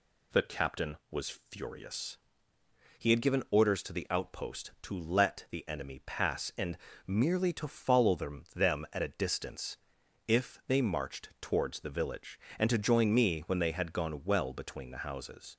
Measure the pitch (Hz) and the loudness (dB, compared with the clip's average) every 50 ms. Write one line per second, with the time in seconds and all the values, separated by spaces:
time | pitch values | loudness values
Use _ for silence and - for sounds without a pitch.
0 | _ _ _ _ _ _ - 101 - - - - 85 76 - - 85 76 76 - | _ _ _ _ _ _ 2 2 2 2 -2 -2 -2 -2 0 -2 -4 -4 -4 -10
1 | _ _ - 73 69 - - - _ _ - - 73 60 58 - 52 53 - - | _ _ -6 -6 -6 -6 -10 -14 _ _ -12 -10 -8 -8 -8 -12 -12 -10 -10 -8
2 | - - - _ _ _ _ _ _ _ _ _ _ _ _ _ _ - - _ | -8 -10 -12 _ _ _ _ _ _ _ _ _ _ _ _ _ _ -20 -20 _
3 | - 117 117 127 120 135 131 135 - _ 104 107 110 107 98 92 - - 82 87 | 4 4 4 6 4 2 2 2 0 _ 6 6 6 6 4 2 -2 -6 -6 -6
4 | 80 - 90 90 92 - - - 65 60 - - - - - _ - - 104 90 | -2 0 0 -2 -2 -2 -8 -8 -8 -6 -6 -10 -12 -12 -16 _ -8 -6 -6 -6
5 | 85 80 87 98 101 87 - - - _ - 82 - - 78 71 69 69 67 67 | -4 2 4 4 4 4 2 -8 -14 _ -10 -10 -8 -8 -8 -8 -8 -10 -12 -14
6 | _ - - - 101 82 71 - - - - - 101 87 82 - - - - - | _ -12 -2 0 0 0 0 -4 -8 -8 -4 -4 -4 -4 -4 -6 -12 -20 -20 -16
7 | _ - 98 104 123 160 185 180 185 180 165 - - - - - - - 127 127 | _ -2 0 2 2 2 2 0 0 -2 -2 -4 -8 -10 -10 -6 2 4 6 6
8 | 120 104 92 78 82 73 73 69 - - - 87 95 87 78 73 76 - - - | 6 6 4 2 -2 -6 -6 -10 -14 -14 0 2 2 2 2 0 -4 -8 -4 -4
9 | 85 76 - - 95 90 - - - 64 - - - - - _ _ _ _ _ | -4 -4 -2 -4 -2 -2 -2 -4 -6 -10 -10 -10 -10 -12 -12 _ _ _ _ _
10 | _ _ _ _ _ - 110 123 - - - - _ - 131 139 127 104 85 71 | _ _ _ _ _ 0 2 2 0 -4 -16 -20 _ 0 2 2 2 2 0 0
11 | 67 67 - - - - - _ - - - 85 73 67 - - - 76 69 82 | -2 -4 -8 -14 -16 -18 -16 _ -4 0 0 0 0 0 -6 -8 -10 -6 -2 -2
12 | 80 69 62 - - - - _ - - - - 107 110 120 110 104 - 117 117 | -2 -2 -4 -10 -12 -16 -18 _ -18 -20 -2 0 2 2 2 2 4 4 4 6
13 | 113 107 107 123 120 95 82 78 80 - 92 90 85 82 80 92 90 85 - 87 | 6 6 4 4 4 4 2 -2 -2 -2 0 0 2 0 0 -2 -4 -2 -2 -2
14 | 82 82 80 71 76 95 101 95 71 65 65 - 78 - - 71 65 64 64 64 | -2 -2 -4 -4 0 0 2 2 2 -2 -4 -8 -10 -8 -10 -10 -10 -10 -10 -8
15 | - 76 69 67 69 - - - - - - | -8 -6 -6 -8 -8 -10 -14 -16 -16 -18 -18